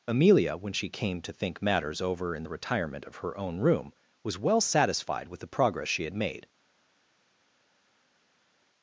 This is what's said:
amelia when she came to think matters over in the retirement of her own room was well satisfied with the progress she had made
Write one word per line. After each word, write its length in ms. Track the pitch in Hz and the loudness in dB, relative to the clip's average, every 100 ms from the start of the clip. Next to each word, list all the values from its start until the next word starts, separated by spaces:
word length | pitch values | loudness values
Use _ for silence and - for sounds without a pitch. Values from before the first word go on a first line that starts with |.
| - | 0
amelia 500 | 117 180 175 80 82 | 6 8 8 6 -2
when 160 | 101 | -4
she 160 | - 92 | -4 -6
came 320 | - 104 90 | -4 -4 -4
to 100 | 92 | -6
think 300 | - 98 82 | -4 -4 0
matters 400 | 101 92 76 80 | 2 2 0 -2
over 340 | 92 87 90 | -2 -2 -4
in 80 | 78 | -4
the 80 | 80 | -6
retirement 560 | 80 - 120 80 69 | -8 -2 -2 -2 -6
of 120 | - - | -12 -8
her 200 | 90 98 | -8 -6
own 220 | 95 85 | -6 2
room 340 | 139 110 69 _ _ _ | 2 2 -2 _ _ _
was 160 | 110 92 | -8 -4
well 220 | 131 226 | 0 2
satisfied 680 | - 160 120 - - 60 67 | 2 2 2 0 -4 -6 -6
with 140 | 90 | -12
the 60 | - | -8
progress 420 | - 123 71 69 | 2 2 2 -4
she 160 | - | -4
had 100 | 80 | -4
made 320 | 101 98 62 - _ _ _ _ _ _ _ _ _ _ _ _ _ _ _ _ _ _ _ _ _ _ _ | -2 -4 -4 -16 _ _ _ _ _ _ _ _ _ _ _ _ _ _ _ _ _ _ _ _ _ _ _